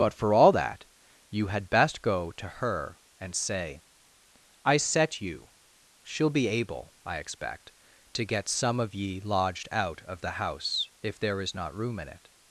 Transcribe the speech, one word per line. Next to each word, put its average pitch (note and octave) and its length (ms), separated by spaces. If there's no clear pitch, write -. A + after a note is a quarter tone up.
But G#2 140
for G#2+ 180
all C#3 200
that, C2+ 320
you G#2 160
had G2 240
best B2+ 320
go F2+ 300
to - 160
her G2+ 500
and F#2 160
say E2+ 480
I C#3+ 120
set - 440
you. E2 280
She'll - 300
be C#3 160
able, G2+ 460
I F2 120
expect, - 540
to A#2 120
get G2+ 240
some B2 300
of A2 160
ye G2 240
lodged F#2+ 520
out F2+ 360
of F2+ 140
the F2+ 100
house - 580
if G#2+ 160
there G2+ 200
is F#2 140
not E2 220
room A2 240
in D2+ 80
it." - 240